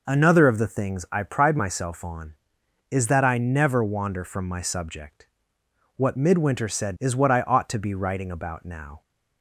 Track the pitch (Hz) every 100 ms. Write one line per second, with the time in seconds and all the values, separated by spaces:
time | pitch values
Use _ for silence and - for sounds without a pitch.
0 | - 139 156 170 143 107 110 - 101 95
1 | - 104 101 - 147 147 98 - 87 85
2 | 87 82 80 - _ _ _ _ _ 135
3 | 110 135 131 123 120 135 151 123 107 104
4 | 101 90 87 101 92 90 - 92 82 80
5 | 73 _ _ _ _ _ _ _ _ -
6 | 127 127 151 185 151 123 107 - 104 92
7 | 131 123 139 123 - 123 - 113 101 98
8 | 95 95 95 82 85 80 90 82 73 73
9 | _ _ _ _